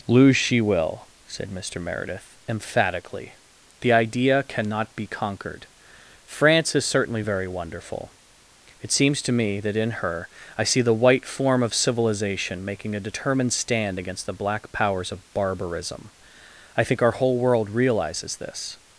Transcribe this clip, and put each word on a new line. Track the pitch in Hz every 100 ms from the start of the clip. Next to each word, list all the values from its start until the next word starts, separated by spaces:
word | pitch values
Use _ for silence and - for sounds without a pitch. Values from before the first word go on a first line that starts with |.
| -
"Lose | 120 135
she | 127 - 120
will," | 104 90 80 - - - -
said | - 101
Mister | 92 - -
Meredith: | 85 92 95 92 - - -
emphatically. | 110 - 120 98 90 - 101 120 - _ - - -
"The | 120
Idea | 117 113 123 131 135 135
cannot | - 107 110 110
be | -
conquered. | 104 - 104 95 - - - - - - - -
France | - - 147 160 156
is | 147 -
certainly | 135 117 113
very | 107 98 92
wonderful. | 90 85 85 - - - - - - - - - -
It | 113
seems | - 143 143
to | -
me | 120 107 101
that | 104 104
in | 110 107
her | 92 85 87 - - -
I |
see | 110 131
the | 120
white | 110 127 131 -
form | - 135 127
of | 117
civilization | - - 117 113 104 104 95 - 92
making | 98 101 110 104
a |
determined | 101 - 143 135 127
stand | - - 113 104 92
against | 92 92 -
the |
black | 92 101 107 -
powers | - 107 92 90
of | 92 -
barbarism. | 107 98 92 92 85 - - 104 - - - - - - -
I |
think | 117 123
our | 120
whole | - 131 123
world | 123 120 101
realizes | 110 127 107 80 - 80 -
this | - - - - -